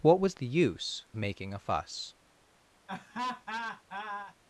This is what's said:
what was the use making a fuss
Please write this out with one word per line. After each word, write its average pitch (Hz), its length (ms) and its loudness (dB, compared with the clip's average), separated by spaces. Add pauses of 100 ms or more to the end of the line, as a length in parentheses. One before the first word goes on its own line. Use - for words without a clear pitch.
what 170 180 10
was 190 140 2
the 127 140 -6
use 120 680 0
making 101 380 -4
a 101 60 -8
fuss - 560 -4 (2250)